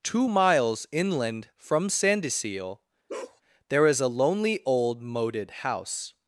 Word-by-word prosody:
Two 245 +3 +1
miles 185 - +3
inland 120 - -2
from 155 +6 -1
Sandyseal, 120 - 0 0.9
there 145 +3 +4
is 150 -3 +5
a 130 - +1
lonely 185 - 0
old 120 -2 0
moated 115 -3 -5
house. - - -6
135 Hz, 115 wpm, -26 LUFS, 115-190 Hz, 0.9 s, is